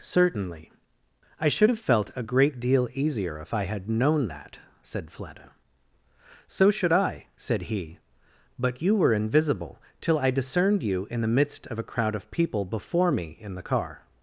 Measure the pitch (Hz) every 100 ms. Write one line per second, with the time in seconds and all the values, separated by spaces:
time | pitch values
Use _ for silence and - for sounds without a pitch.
0 | - 180 180 110 92 82 - _ _ _
1 | _ _ _ _ 156 - 214 220 - 113
2 | 101 - 107 127 143 123 123 131 123 135
3 | 151 127 90 78 76 110 92 104 98 113
4 | 135 156 110 76 - - - _ - 104
5 | 80 - 90 76 - _ _ _ _ _
6 | _ _ - - _ - 190 196 170 170
7 | 165 78 - _ - 110 82 107 80 85
8 | _ _ _ _ _ - 127 123 175 214
9 | 151 107 107 143 156 101 82 - - _
10 | - 160 131 131 127 180 196 208 117 92
11 | 98 120 110 120 143 - - 110 - -
12 | 110 104 - - 165 107 95 107 - 170
13 | 180 123 80 - 104 92 - 127 82 80
14 | _ _